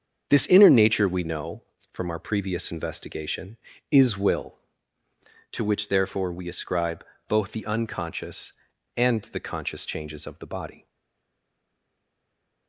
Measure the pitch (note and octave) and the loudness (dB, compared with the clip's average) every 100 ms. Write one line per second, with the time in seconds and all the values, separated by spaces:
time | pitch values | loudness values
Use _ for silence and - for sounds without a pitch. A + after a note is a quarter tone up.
0 | _ _ _ C#3+ - F3+ G3+ B2 A2 - | _ _ _ 2 6 8 10 8 6 4
1 | G2 F#2 E2 D#2+ D#2 G#2+ _ _ _ - | 0 0 -2 -4 -6 -10 _ _ _ -8
2 | F2+ E2 - G#2 F#2+ F2 - E2 D#2+ D#2+ | -6 -6 -2 -2 -2 -4 -4 -4 -6 -8
3 | D2+ D#2 D#2 - F2+ A2+ - - _ C#3 | -10 -8 -8 -8 -10 -16 -20 -20 _ 4
4 | C3 F#2+ G2 E2 B1 _ _ _ _ _ | 4 2 0 0 -4 _ _ _ _ _
5 | _ _ - _ _ - G#2 G2+ - G2 | _ _ -20 _ _ -4 0 0 2 0
6 | F#2+ G2 F#2 F2 F2 - - F2 E2+ E2+ | 0 -2 -4 -4 -6 -6 -2 -2 0 -4
7 | - _ _ A2 G2 A2 G#2+ A2 A2+ - | -14 _ _ 0 0 -6 -4 -4 -4 -4
8 | E2+ - E2+ - - _ _ _ _ - | -6 -6 -8 -8 -8 _ _ _ _ -2
9 | B2 A2+ - F#2 - E2 D2+ D2+ - E2+ | 0 0 -4 -10 -6 -6 -6 -8 -8 -8
10 | D2+ D2+ - D2 D#2 F#2+ D#2 - _ _ | -8 -8 -12 -12 -10 -10 -10 -14 _ _
11 | _ _ _ _ _ _ _ _ _ _ | _ _ _ _ _ _ _ _ _ _
12 | _ _ _ _ _ _ | _ _ _ _ _ _